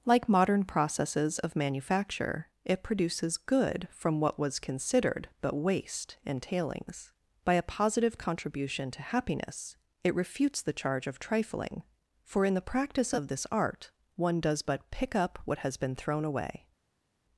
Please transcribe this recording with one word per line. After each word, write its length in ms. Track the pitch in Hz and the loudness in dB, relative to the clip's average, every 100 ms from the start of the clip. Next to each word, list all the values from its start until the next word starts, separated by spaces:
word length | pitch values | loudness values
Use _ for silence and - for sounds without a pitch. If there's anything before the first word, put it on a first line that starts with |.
Like 240 | 240 240 - | 6 4 6
modern 360 | 185 185 202 | 6 6 4
processes 720 | 190 160 151 - 147 147 151 - | 4 2 2 2 0 2 0 0
of 200 | 165 160 | -2 0
manufacture 920 | 143 135 - 196 202 - - - - _ | 0 -2 0 0 0 -4 -2 -4 -8 _
it 180 | - 185 | 0 0
produces 560 | - 202 170 - 165 - | 0 0 0 0 -2 -4
good 500 | - 269 190 - 180 | 2 4 4 0 -6
from 300 | - 165 156 | -2 0 2
what 180 | 151 - | 0 0
was 200 | 143 - | -2 -2
considered 680 | - 131 - 254 156 - - _ | -6 -6 2 2 2 -2 -8 _
but 140 | - | -4
waste 640 | 143 170 190 - - - - | 0 0 0 -2 -12 -12 -12
and 160 | - 135 | -6 -6
tailings. 720 | - 180 147 - - - - _ _ _ | -2 -2 -2 -4 -10 -16 -18 _ _ _
By 120 | - | 2
a 80 | 175 | 2
positive 540 | 170 - 214 233 226 - | 2 0 2 2 0 0
contribution 760 | - - - 143 139 - 135 | -4 -2 -4 -4 -4 -4 -6
to 100 | - | -8
happiness 760 | 139 247 247 - - - - - _ _ | -2 -2 0 -2 -4 -8 -14 -16 _ _
it 100 | 180 | 0
refutes 460 | 175 185 - 277 - | 2 -4 0 0 0
the 120 | - | -4
charge 340 | - 135 135 - | -2 -2 -2 -4
of 120 | 131 | -8
trifling, 640 | - 220 220 - - - - _ _ _ | -2 0 0 -4 -6 -8 -14 _ _ _
for 220 | - 196 | -4 2
in 100 | 196 | 4
the 60 | 185 | 2
practice 520 | - 254 285 - 240 | 0 -2 0 0 0
of 140 | - 139 | -2 -2
this 180 | 135 - | -6 -2
art 400 | 220 160 - - _ _ - | 0 0 -2 -16 _ _ -2
one 220 | 170 170 | 0 2
does 220 | 160 151 | 2 0
but 300 | - 139 - | 0 -4 -4
pick 240 | - 262 | -4 0
up 240 | 214 175 - - | 0 0 -2 -4
what 120 | 147 | -2
has 200 | 139 - | -2 -2
been 160 | 131 | -2
thrown 320 | 131 - 151 156 | -2 -2 0 0
away. 400 | 135 73 - _ _ _ _ _ _ _ | -2 -4 -8 _ _ _ _ _ _ _